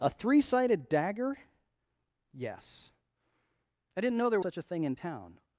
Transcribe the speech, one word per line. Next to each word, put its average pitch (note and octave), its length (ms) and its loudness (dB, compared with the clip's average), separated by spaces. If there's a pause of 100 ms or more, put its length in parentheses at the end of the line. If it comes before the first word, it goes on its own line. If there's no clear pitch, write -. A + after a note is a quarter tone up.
"A C#3 80 2
three C4+ 320 4
sided B3 480 2
dagger?" G#3 480 0 (960)
"Yes." A2+ 580 -12 (1040)
"I F#3+ 60 -4
didn't A#3+ 160 0
know A#3+ 120 2
there G#3+ 120 2
such F#3 180 -2
a E3 60 -8
thing E3 200 -4
in C3+ 140 0
town. G#2 460 -10 (180)